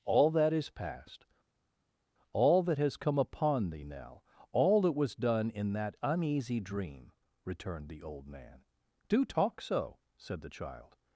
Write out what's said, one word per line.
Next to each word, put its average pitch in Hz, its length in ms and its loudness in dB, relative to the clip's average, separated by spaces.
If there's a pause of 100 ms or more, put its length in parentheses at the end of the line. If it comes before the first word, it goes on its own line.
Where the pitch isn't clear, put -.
"All 131 280 4
that 156 220 4
is 156 160 -2
past, - 560 -10 (1080)
all 147 300 4
that 170 160 0
has 147 180 0
come 143 220 0
upon 131 520 0
thee, 76 140 -10
Nell; 71 420 -14 (280)
all 190 300 4
that 180 100 4
was 143 220 0
done 113 360 2
in 104 240 -2
that 107 280 -2
uneasy 143 580 0
dream," 87 520 -6 (320)
returned 82 440 -6
the 78 140 -12
old 73 240 -10
man. 69 380 -16 (440)
"Do 247 160 4
talk 208 360 0
so," 120 380 -4 (180)
said 87 260 -8
the 80 80 -12
child. 62 460 -14 (200)